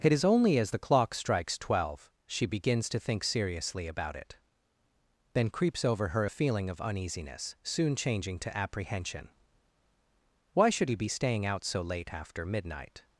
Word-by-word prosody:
It 155 - +7
is 150 +2 +5
only 215 - +7
as 110 -5 +2
the - - -3
clock - - +4
strikes - - 0
twelve, 75 -2 -2 0.2
she - - 0
begins 115 +2 0
to 120 - -2
think 110 -6 -2
seriously 90 -5 -1
about 80 - -5
it. - - -14 1.0
Then 120 -3 +3
creeps 175 - 0
over 110 -5 +2
her 110 -2 +1
a 100 - 0
feeling 105 -8 0
of 90 - -8
uneasiness, 90 - -5
soon 155 -4 +1
changing 100 -8 -2
to - - -7
apprehension. 100 -2 -5 1.2
Why 205 +5 +8
should 210 - +2
he 120 - +2
be 110 -1 -3
staying 110 -4 0
out 100 -1 -2
so 100 - -1
late 85 -1 -6
after 85 - -8
midnight? 85 -8 -7
105 Hz, 170 wpm, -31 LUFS, 90-125 Hz, 1.2 s, Why